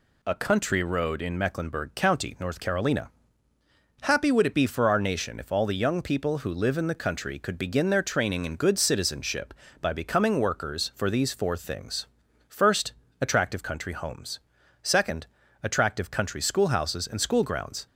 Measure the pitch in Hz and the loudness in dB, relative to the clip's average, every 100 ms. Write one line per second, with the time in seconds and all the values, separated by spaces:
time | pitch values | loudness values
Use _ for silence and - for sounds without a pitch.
0 | _ _ - 92 - 208 - 95 87 90 | _ _ -4 -4 2 0 2 0 2 0
1 | 82 80 87 87 95 - 82 78 76 - | 0 0 -2 0 -2 -2 -4 -6 -6 0
2 | 190 170 57 - 90 - - 90 127 110 | 0 2 -4 -6 -8 -4 -2 0 2 0
3 | - _ _ _ _ _ _ _ _ _ | -4 _ _ _ _ _ _ _ _ _
4 | - 285 294 240 160 156 127 - 113 104 | 2 4 6 4 4 4 2 4 4 6
5 | 98 87 - 57 - 98 107 95 120 175 | 4 0 -4 -8 -2 0 2 2 0 0
6 | - 139 151 151 104 85 113 147 165 165 | -2 -2 0 -2 -4 0 0 2 -2 -2
7 | 101 82 - 69 - 87 92 120 180 196 | -4 -4 -6 -6 -8 -4 0 2 2 2
8 | 185 151 113 90 87 80 175 196 - 120 | 2 0 0 0 -2 2 2 2 2 2
9 | 85 73 - - - - - - 85 82 | 0 -2 -6 -6 -8 -18 -20 -6 -4 -4
10 | 82 170 220 185 104 85 78 76 - - | -2 0 2 2 0 0 -6 -4 -6 -2
11 | 101 117 135 - 90 85 - 55 53 - | 0 0 -2 -2 -2 -2 -4 -8 -6 -10
12 | - _ _ _ _ - 202 202 - - | -10 _ _ _ _ 2 2 2 -4 -10
13 | _ _ - 113 90 92 - 80 - 82 | _ _ 0 2 0 -4 -8 -8 -8 -6
14 | 78 64 - - _ _ _ _ - 196 | -8 -10 -12 -14 _ _ _ _ 0 0
15 | 202 80 - _ _ _ 107 - 110 - | 0 -6 -8 _ _ _ -2 2 2 0
16 | 92 - 101 - - - 196 98 78 87 | -4 -2 -2 -2 -2 2 2 2 0 -4
17 | - 107 - 240 160 78 50 - - | -6 -4 0 2 2 -2 -4 -12 -14